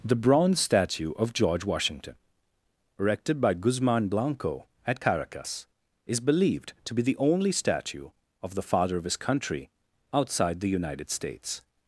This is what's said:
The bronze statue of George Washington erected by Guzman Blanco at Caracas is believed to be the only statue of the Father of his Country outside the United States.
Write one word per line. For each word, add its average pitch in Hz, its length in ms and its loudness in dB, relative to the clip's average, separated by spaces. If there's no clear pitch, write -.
The 110 120 2
bronze 147 440 4
statue 82 540 2
of 117 180 -2
George 87 320 0
Washington 80 520 -4
erected 104 400 0
by 113 140 4
Guzman 117 540 0
Blanco 104 580 -2
at - 180 -4
Caracas - 640 -2
is 120 140 -2
believed 147 520 2
to 117 100 -8
be 120 80 2
the 131 140 0
only 180 340 2
statue 73 600 -4
of 92 140 -10
the 95 80 -2
Father 92 340 2
of 85 60 -2
his 92 140 -4
Country 90 540 -4
outside 87 460 0
the 98 80 0
United 78 420 -2
States. - 520 -8